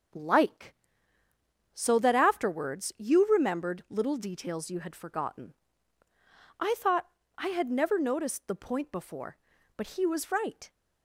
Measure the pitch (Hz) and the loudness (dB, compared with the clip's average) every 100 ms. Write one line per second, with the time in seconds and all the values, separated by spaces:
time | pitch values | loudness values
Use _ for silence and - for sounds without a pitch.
0 | _ 156 151 247 311 _ - _ _ _ | _ -12 4 4 4 _ -20 _ _ _
1 | _ _ _ _ _ _ _ - - 233 | _ _ _ _ _ _ _ -6 2 4
2 | 247 240 330 - 208 160 143 156 - - | 4 6 4 4 -4 -2 -6 -6 -8 -8
3 | 214 339 415 427 233 170 175 180 - 147 | 4 4 6 4 4 0 -4 -6 -6 -2
4 | 233 294 202 180 180 165 160 180 165 - | -2 -2 -6 -8 -6 -6 -6 -8 -8 -14
5 | 170 160 143 - 131 _ _ _ _ _ | -10 -6 -6 -8 -18 _ _ _ _ _
6 | _ _ _ - - - 370 480 403 359 | _ _ _ -20 -20 -8 -4 0 0 0
7 | - _ _ - 359 349 262 247 320 403 | -2 _ _ -8 -4 -2 -2 0 0 0
8 | 262 285 294 - - 190 - 254 294 180 | 0 0 -2 -6 -8 -10 -4 -6 -4 -10
9 | - 143 123 - _ _ _ - 208 - | -10 -12 -12 -16 _ _ _ -12 -10 -2
10 | 370 320 - 381 440 - - _ _ _ | 0 0 -2 -4 -4 -8 -20 _ _ _